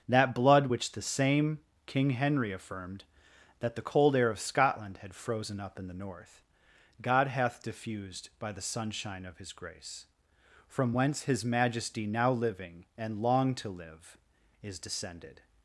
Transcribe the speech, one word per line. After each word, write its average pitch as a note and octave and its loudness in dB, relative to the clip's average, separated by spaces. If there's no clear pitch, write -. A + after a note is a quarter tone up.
that B2+ 6
blood C#3 8
which B2 -2
the G#2 -8
same D3 2
King C#3 2
Henry C3 0
affirmed, F#2+ -10
that A#2+ -2
the - -6
cold D3 6
air B2 4
of G#2 -2
Scotland A2 0
had F2+ -16
frozen G#2+ -6
up G2 -10
in F#2 -10
the F2+ -10
North, F#2 -14
God C3 4
hath B2 -2
diffused G#2 -10
by G#2+ -6
the G2 -10
sunshine G#2+ -6
of F2+ -14
his F#2 -14
grace: - -14
from A#2+ -2
whence C3+ 0
his A2+ -2
Majesty A#2+ 0
now A#2 2
living, F#2+ -4
and A2 -6
long B2+ 2
to A2+ -8
live, E2 -14
is G2 -10
descended. E2+ -10